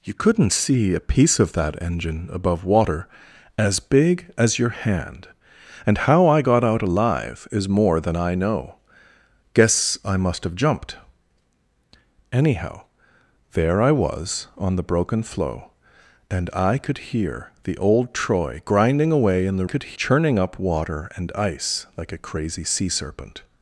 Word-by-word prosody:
"You - - -9
couldn't 220 -3 +3
see 115 -10 +2
a 85 - 0
piece - - +4
of - - +3
that 75 +1 -3
engine 85 0 -6
above 90 -1 -2
water 105 +1 +2 0.5
as 100 -3 +2
big 165 - +2
as 115 -1 +3
your 120 -1 +1
hand, 105 -5 -5 0.6
and 105 -1 +3
how 165 +6 +6
I 155 -1 +6
got 120 -3 +3
out 115 -1 +1
alive 90 -4 -1
is 100 -2 -2
more 100 -5 +3
than 85 +1 -4
I 85 +1 -2
know. 100 +4 -3 0.8
Guess 110 -1 +5
I 100 -2 -1
must 95 -2 -2
have 90 -3 -5
jumped. - - -1 1.4
Anyhow, 135 +1 0 0.7
there 85 +6 +1
I 135 +4 +5
was 145 -5 -2
on 95 -1 -2
the 90 - -3
broken 90 +6 -1
floe, 115 - -7 0.6
and 90 -2 -3
I 95 +8 +1
could 140 -2 -7
hear 110 -6 -4
the - - -5
old 115 +5 +2
Troy - - -2
grinding 130 +10 +3
away 95 -10 +2
in 95 0 -2
the 95 - -2
could, 140 +10 -6
churning 135 -3 +2
up 95 0 -3
water 80 -1 -4
and 90 -2 -8
ice 100 -6 -2
like - - -10
a - - -13
crazy 80 +2 -7
sea 95 +3 0
serpent. 85 - -6
100 Hz, 155 wpm, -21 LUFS, 90-120 Hz, 1.4 s, how